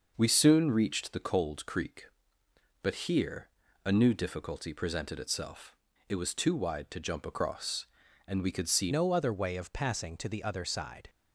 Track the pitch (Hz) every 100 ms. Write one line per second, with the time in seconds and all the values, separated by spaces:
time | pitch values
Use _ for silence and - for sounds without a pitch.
0 | _ - 113 - 151 156 165 110 110 -
1 | - - - 95 78 76 - 92 - -
2 | - _ _ _ _ _ _ _ 98 -
3 | - 165 87 - - _ _ _ 98 101
4 | 123 107 87 78 - 78 85 73 87 82
5 | 73 71 65 - 80 - - _ _ _
6 | _ 98 87 - 160 170 87 76 73 90
7 | 76 82 76 - 78 71 - - - _
8 | _ _ - 95 92 95 85 - 90 147
9 | 180 175 139 95 95 90 87 - 135 110
10 | 82 82 107 107 104 98 87 - 73 -
11 | - _ _